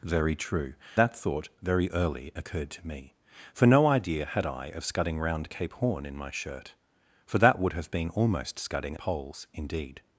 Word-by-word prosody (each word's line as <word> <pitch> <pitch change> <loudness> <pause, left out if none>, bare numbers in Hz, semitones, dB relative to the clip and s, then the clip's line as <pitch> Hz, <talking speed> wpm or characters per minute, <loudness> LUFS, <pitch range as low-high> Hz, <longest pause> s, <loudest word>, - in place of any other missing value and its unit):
Very 80 -2 +1
true; 70 -2 -3 0.2
that 115 +1 +6
thought 115 - -4
very 90 0 +1
early 85 -7 -2
occurred - - -7
to 85 -1 -12
me; 70 -3 -11 0.4
for 125 - +5
no 140 +5 +10
idea 90 - +2
had - - -1
I 65 -1 -6
of - - -10
scudding 85 -2 -1
round 80 0 -2
Cape 85 -2 -6
Horn 120 - -1
in 70 -1 -10
my 70 -1 -9
shirt; - - -8 0.5
for - - 0
that - - +8
would 95 -2 0
have 80 -2 -7
been 85 -1 -2
almost 110 +1 0
scudding - - -5
poles, 70 -2 -6
indeed. 75 -3 -7
80 Hz, 185 wpm, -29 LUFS, 75-90 Hz, 0.5 s, no